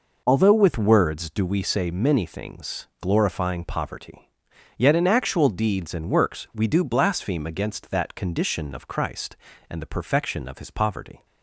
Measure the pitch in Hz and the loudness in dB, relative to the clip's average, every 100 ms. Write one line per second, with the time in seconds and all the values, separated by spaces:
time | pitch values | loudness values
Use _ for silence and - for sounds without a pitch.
0 | _ _ - 135 196 220 196 - 104 110 | _ _ 0 6 6 8 6 4 6 6
1 | 80 80 82 - 90 101 90 104 90 87 | 6 0 -6 -2 0 0 -2 -2 -2 0
2 | 127 139 85 - 52 50 - - - _ | 2 2 0 -8 -12 -14 -14 -14 -16 _
3 | 90 107 101 - 90 90 82 85 76 - | 0 2 2 0 -2 -2 -4 -4 -4 -8
4 | - - _ _ _ _ - - 127 160 | -14 -20 _ _ _ _ -20 2 2 4
5 | 180 233 - 180 139 87 110 98 82 87 | 4 2 0 2 2 2 0 0 -4 -6
6 | 82 156 110 - - 107 110 165 151 120 | -2 0 0 -4 -12 -2 0 2 2 0
7 | 180 180 - 85 78 82 104 - - 92 | 0 -2 -4 -4 -4 -4 -4 -6 -4 -4
8 | - - 92 85 - - 73 69 - - | -4 -4 -4 -2 -4 -4 -6 -10 -8 -6
9 | 117 - - - - - _ 82 76 95 | -6 -6 -14 -16 -20 -20 _ -10 -6 -6
10 | - 143 - - 64 - - - 107 98 | -2 -4 -2 -8 -8 -12 -12 -2 -2 -4
11 | 50 - _ _ | -14 -20 _ _